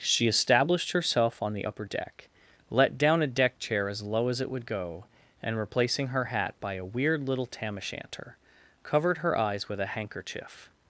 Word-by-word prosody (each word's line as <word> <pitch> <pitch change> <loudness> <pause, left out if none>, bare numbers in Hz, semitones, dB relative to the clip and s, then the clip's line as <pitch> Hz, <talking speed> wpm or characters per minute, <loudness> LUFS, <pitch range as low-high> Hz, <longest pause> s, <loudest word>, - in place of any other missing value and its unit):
She 120 - +5
established 135 +9 +4
herself 120 -10 +2
on 105 0 -2
the 100 0 -4
upper 105 0 -6
deck, 100 - -8 0.4
let 130 +2 +4
down 155 +2 +5
a - - +2
deck 130 -1 +2
chair 100 -3 -1
as 100 +1 -5
low 110 +4 0
as 125 +1 -1
it 130 - -4
would 130 -2 -6
go, 90 -5 -6 0.4
and 110 - -3
replacing 120 +5 0
her 130 -1 -1
hat 115 -4 -2
by 100 -1 -5
a 95 -1 -8
weird 140 +10 0
little 130 -1 -2
Tam 110 -4 -7
o' - - -8
Shanter, - - -10 0.5
covered 170 +4 +2
her 170 0 +1
eyes 105 -3 -1
with 105 -1 -5
a 100 - -1
handkerchief. 105 +1 -9
120 Hz, 195 wpm, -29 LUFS, 105-135 Hz, 0.5 s, She